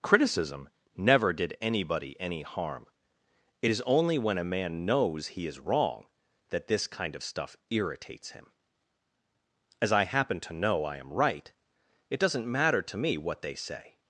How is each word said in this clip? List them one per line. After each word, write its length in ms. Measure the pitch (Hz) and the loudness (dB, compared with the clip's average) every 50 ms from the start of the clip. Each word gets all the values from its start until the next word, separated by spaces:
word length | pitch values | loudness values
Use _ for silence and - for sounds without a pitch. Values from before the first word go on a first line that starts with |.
"Criticism 680 | - - 196 226 294 240 - - 82 71 69 69 69 - _ _ _ _ _ | 6 6 6 6 6 4 2 -2 -2 -2 -6 -10 -12 -14 _ _ _ _ _
never 340 | - 92 117 139 127 110 95 | 0 6 6 6 6 6 2
did 240 | 85 78 87 - - _ | 2 0 -2 -4 -4 _
anybody 580 | 110 113 113 104 92 76 82 78 71 67 69 - | -4 -2 0 0 0 0 -2 -2 -2 -6 -8 -6
any 220 | 92 90 87 80 | -6 -4 -4 -6
harm; 460 | 73 - - - 85 76 71 60 58 _ _ _ _ _ _ _ _ _ _ _ _ _ _ _ | -8 -6 -4 -4 -4 -4 -4 -8 -12 _ _ _ _ _ _ _ _ _ _ _ _ _ _ _
it 100 | - 117 | 0 0
is 120 | 110 104 - | 0 0 2
only 320 | 127 127 156 170 170 165 | 4 4 4 4 4 2
when 200 | 143 110 107 98 | 2 2 2 0
a 60 | 92 87 | 0 0
man 420 | 90 92 92 92 87 82 82 87 | 0 0 -2 -2 -2 -4 -4 0
knows 440 | 95 120 139 120 87 78 78 76 - | 2 2 2 2 2 0 -4 -8 -8
he 160 | - 90 85 | -8 -6 -6
is 140 | 78 69 65 | -6 -8 -8
wrong 480 | 69 82 117 151 131 82 60 52 - _ _ _ _ _ _ _ _ _ | -2 0 2 2 2 0 -2 -8 -16 _ _ _ _ _ _ _ _ _
that 180 | - - - - | -6 -6 -2 0
this 180 | 110 101 - - | -2 -2 -2 -6
kind 280 | - - 90 80 71 | -6 -6 -6 -6 -6
of 80 | 69 | -8
stuff 340 | - - - 78 71 - - _ _ _ | -12 -8 -6 -6 -8 -8 -12 _ _ _
irritates 600 | 117 107 101 82 67 - - - - - - - | -2 0 0 -2 -4 -8 -12 -14 -14 -14 -14 -16
him. 200 | - - - _ _ _ _ _ _ _ _ _ _ _ _ _ _ _ _ _ _ _ _ _ _ _ _ _ _ _ | -16 -18 -20 _ _ _ _ _ _ _ _ _ _ _ _ _ _ _ _ _ _ _ _ _ _ _ _ _ _ _
As 120 | 117 104 | 2 4
I 120 | 110 104 98 | 4 4 4
happen 360 | 95 - 139 135 - 98 82 | 4 2 0 0 0 -2 -4
to 120 | - - 82 | -4 -8 -4
know 300 | 80 92 110 101 82 76 | -2 0 2 2 0 0
I 140 | 73 71 | -4 -6
am 140 | 69 65 67 | -8 -10 -6
right, 400 | 76 104 143 143 90 73 _ - _ _ _ _ _ _ _ _ _ _ _ _ | 0 0 0 0 0 -4 _ -20 _ _ _ _ _ _ _ _ _ _ _ _
it 100 | 123 - | -2 0
doesn't 300 | 190 180 - 123 113 120 | 0 0 0 -2 -2 -2
matter 320 | 123 135 156 160 135 101 | 0 2 2 4 2 2
to 160 | - - - | 0 -2 -6
me 200 | - 135 165 110 | -2 -2 -2 -2
what 240 | 76 76 82 80 - | -2 -2 -4 -4 -4
they 120 | - 73 69 | -6 -8 -8
say." 420 | - - - 78 55 - - _ _ _ | -8 -10 -10 -10 -12 -12 -20 _ _ _